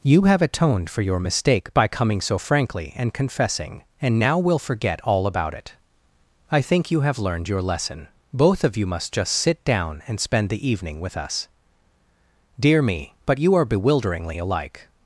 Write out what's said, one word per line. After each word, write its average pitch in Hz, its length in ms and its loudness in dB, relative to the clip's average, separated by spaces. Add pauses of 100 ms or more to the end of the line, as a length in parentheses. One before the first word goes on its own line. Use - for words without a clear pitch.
You 151 200 6
have 196 180 4
atoned 131 480 0
for - 140 -4
your 92 160 0
mistake 90 560 0
by 110 120 4
coming 107 340 0
so 95 180 -2
frankly 123 560 -2
and 120 180 -4
confessing, - 720 -4 (180)
and 120 160 2
now 135 220 4
we'll 175 180 2
forget 107 460 -2
all 98 240 2
about 85 260 -2
it. - 200 -16 (760)
I 151 80 2
think 175 300 0
you 160 120 0
have 139 180 0
learned 85 280 -4
your 98 140 -2
lesson. 85 460 -6 (260)
Both 165 300 4
of 123 120 0
you 104 120 0
must 90 260 -6
just - 220 -2
sit - 280 0
down 82 440 -2
and - 120 -6
spend 107 300 0
the 110 180 -4
evening 90 340 -4
with 90 140 -8
us. - 340 -8 (1080)
Dear 151 220 6
me, 90 320 -2 (140)
but 139 100 2
you 170 160 4
are 170 120 4
bewilderingly 98 760 0
alike!" 85 500 -6 (160)